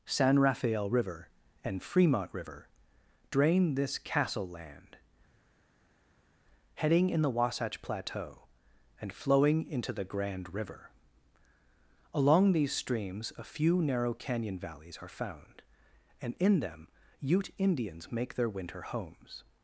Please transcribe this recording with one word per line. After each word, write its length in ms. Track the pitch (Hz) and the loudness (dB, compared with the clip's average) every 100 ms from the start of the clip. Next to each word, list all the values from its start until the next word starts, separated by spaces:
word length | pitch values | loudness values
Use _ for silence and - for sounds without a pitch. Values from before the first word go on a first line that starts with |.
San 340 | - - 135 139 | -6 2 4 6
Rafael 500 | 139 131 120 107 101 | 4 2 0 0 2
River 400 | 120 98 82 - _ _ _ | 0 0 -8 -14 _ _ _
and 200 | 120 95 | -6 -6
Fremont 500 | - 185 175 117 87 | 0 4 4 4 0
River 340 | 95 82 - - _ _ _ _ _ _ | -6 -8 -12 -16 _ _ _ _ _ _
drain 440 | 135 147 185 175 | 2 4 4 4
this 240 | 135 139 - | 2 -2 -4
Castle 500 | - 151 127 113 90 | -4 -2 0 -4 -6
land, 480 | 87 80 71 - - _ _ _ _ _ _ _ _ _ _ _ _ _ _ _ _ _ - | -8 -14 -16 -20 -20 _ _ _ _ _ _ _ _ _ _ _ _ _ _ _ _ _ -2
heading 340 | 151 170 185 | 2 4 4
in 120 | 170 | 2
the 80 | 151 | 0
Wasatch 520 | 117 120 - 110 - | 2 0 0 -6 -6
Plateau 640 | - 104 - 110 80 - - _ _ _ _ _ | -8 -6 -6 -6 -8 -12 -20 _ _ _ _ _
and 120 | 104 | -12
flowing 540 | - 135 139 147 156 160 | -6 2 4 6 2 0
into 260 | 143 117 | -4 -4
the 120 | 107 | -6
Grand 480 | 95 98 101 95 90 | -4 -4 -2 -4 -6
River. 360 | 95 104 - - _ _ _ _ _ _ _ _ _ _ _ _ | -6 -6 -10 -18 _ _ _ _ _ _ _ _ _ _ _ _
Along 400 | 151 139 170 202 | 2 6 6 6
these 200 | 165 143 | 4 2
streams 600 | - - 120 98 98 113 - | -2 -4 -4 -2 -6 -8 -10
a 60 | |
few 380 | 110 - 160 180 | -12 0 2 4
narrow 320 | 151 123 120 | 2 0 -2
canyon 440 | 117 - 120 110 95 | -4 -4 -4 -2 -4
valleys 400 | 87 76 82 - | -8 -10 -14 -14
are 100 | 92 | -14
found, 540 | - 110 78 - - _ _ _ _ _ _ | -8 -8 -8 -16 -20 _ _ _ _ _ _
and 140 | 123 - | -8 0
in 200 | 196 185 | 4 4
them 280 | 95 78 80 _ _ _ | 0 -8 -20 _ _ _
Ute 300 | 131 190 - - | 0 0 0 -2
Indians 520 | 196 151 104 82 - | 0 2 -2 -8 -6
make 240 | 117 123 | -4 -4
their 140 | - 117 | -2 -2
winter 340 | 98 90 90 | -2 -8 -10
homes. 640 | - 120 87 85 - - - _ | -6 -6 -6 -14 -20 -20 -20 _